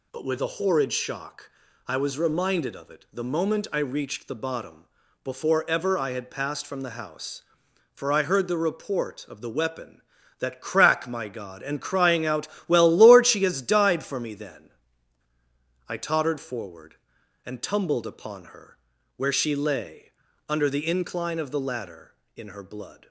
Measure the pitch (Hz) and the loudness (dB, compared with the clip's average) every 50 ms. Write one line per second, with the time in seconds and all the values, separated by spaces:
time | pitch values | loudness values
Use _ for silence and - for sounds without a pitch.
0 | _ _ - - - 131 131 123 135 117 - - 202 196 175 151 139 123 - - | _ _ -14 -8 -4 -4 -2 -2 -2 -4 -2 -2 0 2 4 4 2 2 0 -4
1 | - - 120 95 80 - - - - - _ _ _ _ _ _ _ - 131 135 | -4 -4 -6 -8 -10 -14 -18 -20 -20 -20 _ _ _ _ _ _ _ -4 -2 0
2 | 139 143 123 139 170 156 151 170 180 190 196 180 139 120 92 87 80 - 82 - | 0 -2 0 0 0 0 2 0 0 0 0 0 -2 -4 -8 -10 -18 -18 -20 -20
3 | - _ - 117 117 123 139 160 190 202 214 214 202 - - 147 147 127 127 151 | -20 _ -8 -6 -4 -2 0 0 0 2 0 0 -2 -2 -2 -2 -2 0 -2 -4
4 | 143 131 - - - - 131 110 120 131 131 120 98 85 80 78 _ _ _ _ | -4 -4 -6 -10 -8 -10 -8 -6 -4 -4 -4 -4 -6 -10 -16 -20 _ _ _ _
5 | _ _ _ _ _ 135 127 - - 156 160 156 156 165 165 165 170 190 190 160 | _ _ _ _ _ -8 -6 -2 2 2 2 2 2 0 -2 0 2 0 0 0
6 | 135 131 127 127 123 127 - 139 139 139 147 - - - 143 135 135 127 113 120 | -2 -4 -4 -6 -8 -8 -6 -4 -4 -4 -4 -6 -8 -8 -8 -8 -8 -8 -8 -10
7 | 107 87 78 76 - - - - _ _ _ _ _ _ _ _ _ _ _ - | -12 -12 -12 -14 -14 -14 -14 -16 _ _ _ _ _ _ _ _ _ _ _ -6
8 | 135 139 147 151 143 139 185 202 185 170 180 165 165 160 151 - - - 202 185 | -2 0 2 2 2 2 0 0 2 0 -2 0 0 -2 -2 -4 -6 -2 -2 -2
9 | 127 95 - - - - 117 104 113 117 110 143 160 160 165 - 85 - - - | -2 -2 -6 -14 -16 -16 -12 -8 -8 -4 -2 -2 -2 -2 -4 -8 -16 -16 -18 -20
10 | _ _ _ _ _ _ _ _ 123 131 - - - - - 190 185 170 135 - | _ _ _ _ _ _ _ _ -6 -6 -6 -8 -14 -2 4 6 6 6 6 2
11 | - 127 123 117 113 104 95 110 104 98 95 98 123 139 147 139 - - 190 190 | -4 -8 -8 -6 -8 -8 -10 -12 -12 -12 -12 -12 -6 -6 -6 -6 -4 -2 0 2
12 | 180 175 170 165 160 156 151 156 147 - - - - - 170 170 170 165 165 180 | 4 4 4 2 0 -2 -2 -2 -4 -8 -18 -20 0 2 6 6 8 6 10 10
13 | 220 233 247 247 - - - 202 190 185 156 135 127 - 208 214 202 202 180 160 | 12 12 12 12 10 6 2 2 0 0 -2 -4 -2 2 4 4 4 4 2 0
14 | - - 143 127 120 113 107 95 104 92 78 78 78 - _ _ _ _ _ _ | -4 -6 -6 -6 -6 -6 -8 -10 -12 -14 -14 -18 -20 -20 _ _ _ _ _ _
15 | _ _ _ _ _ _ _ _ _ _ _ _ _ _ _ _ _ - 117 113 | _ _ _ _ _ _ _ _ _ _ _ _ _ _ _ _ _ -10 -8 -8
16 | - - 156 156 156 160 160 143 - - 131 117 107 92 85 82 78 78 - _ | -2 0 0 2 2 2 -2 -2 -6 -8 -6 -6 -6 -8 -12 -16 -20 -20 -20 _
17 | _ _ _ _ _ _ _ _ _ 123 131 120 - - 202 208 196 156 139 123 | _ _ _ _ _ _ _ _ _ -12 -10 -10 -6 -2 -2 -2 0 0 -2 -2
18 | 101 110 - - - 110 101 95 90 - - 82 80 - - _ _ _ _ _ | -2 -6 -10 -10 -10 -10 -10 -10 -14 -16 -18 -18 -18 -20 -20 _ _ _ _ _
19 | _ _ _ - 131 139 135 - - 151 147 143 143 151 143 123 98 80 78 80 | _ _ _ -2 -2 0 0 0 0 0 0 0 0 0 0 -2 -4 -8 -12 -18
20 | - _ _ _ _ _ _ _ _ - 151 156 147 139 131 143 156 165 175 185 | -20 _ _ _ _ _ _ _ _ -4 0 0 2 2 0 -2 -2 0 -2 -2
21 | 175 - - 175 170 170 170 165 151 131 135 147 135 135 123 117 101 87 82 80 | -2 -2 -4 -4 -4 -2 -2 -4 -4 -4 -4 -4 -4 -2 -4 -6 -6 -10 -12 -18
22 | 80 - _ _ _ _ _ 117 110 104 92 101 95 92 104 104 98 82 76 - | -20 -20 _ _ _ _ _ -14 -12 -12 -12 -12 -12 -10 -10 -12 -12 -12 -14 -20
23 | - _ | -20 _